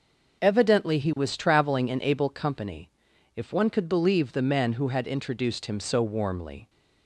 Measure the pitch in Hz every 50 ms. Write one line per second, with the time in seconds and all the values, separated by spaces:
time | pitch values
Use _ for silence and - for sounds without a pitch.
0 | _ _ _ _ _ _ _ _ - 202 196 240 233 196 214 196 - 170 156 147
1 | 135 160 151 135 139 127 - - - 175 156 151 147 143 139 131 127 117 127 131
2 | - 139 143 135 143 135 - - - 147 135 - 107 98 82 76 90 _ _ _
3 | _ _ _ _ _ _ _ - 113 - - 180 214 226 - 220 180 160 190 175
4 | 165 185 202 175 147 117 - 139 131 135 143 139 127 117 113 117 143 131 127 131
5 | 120 - 135 139 - - 123 107 127 120 110 - - - 107 101 - - - 123
6 | 117 107 104 110 104 95 92 90 82 76 71 71 - _ _ _ _ _ _ _
7 | _